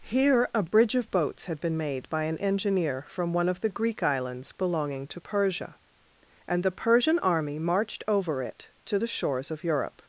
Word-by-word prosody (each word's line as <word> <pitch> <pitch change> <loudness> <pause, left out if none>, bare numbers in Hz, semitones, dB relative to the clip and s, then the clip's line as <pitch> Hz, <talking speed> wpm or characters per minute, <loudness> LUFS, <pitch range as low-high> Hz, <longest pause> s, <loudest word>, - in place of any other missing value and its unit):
Here 260 0 +3
a 225 - +3
bridge 215 +7 +4
of 250 -3 -1
boats 175 -6 0
had 165 -4 -5
been 165 -1 -1
made 140 -5 -4
by 155 -1 -1
an 160 0 -2
engineer 195 -9 0
from 175 -2 -3
one 175 +1 +2
of 180 0 -2
the 220 - +1
Greek 225 +2 -2
islands 130 -2 -1
belonging 150 -7 -2
to - - -8
Persia, 195 0 -1 0.7
and 175 0 0
the 190 - +3
Persian 240 - +4
army 155 - 0
marched 185 +7 -1
over 185 -10 +1
it - - -8 0.2
to 205 -2 0
the 230 +4 -1
shores 135 - -2
of 155 -1 -6
Europe. 155 -5 -1
175 Hz, 190 wpm, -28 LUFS, 155-210 Hz, 0.7 s, bridge